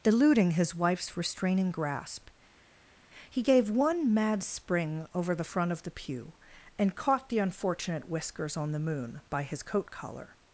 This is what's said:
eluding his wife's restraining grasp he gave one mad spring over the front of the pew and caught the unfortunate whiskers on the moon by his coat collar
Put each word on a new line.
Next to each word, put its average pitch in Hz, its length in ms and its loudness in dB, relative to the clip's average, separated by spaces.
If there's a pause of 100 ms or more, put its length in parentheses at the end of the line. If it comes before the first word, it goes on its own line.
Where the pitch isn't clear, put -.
eluding 233 480 6
his 165 220 2
wife's 175 420 0
restraining 185 540 0
grasp 147 600 -6 (1000)
he 254 120 -4
gave 247 260 6
one 277 460 2
mad 214 280 0
spring 160 720 -4
over 180 200 0
the 165 100 -4
front 175 260 -2
of 170 120 -6
the 170 80 -8
pew 143 420 -10 (460)
and 196 180 2
caught 269 320 0
the 226 100 0
unfortunate 180 720 -2
whiskers 160 480 -6
on 151 160 -2
the 151 60 -2
moon 143 500 -4
by 143 140 -4
his 143 200 -8
coat - 280 -2
collar - 460 -12 (160)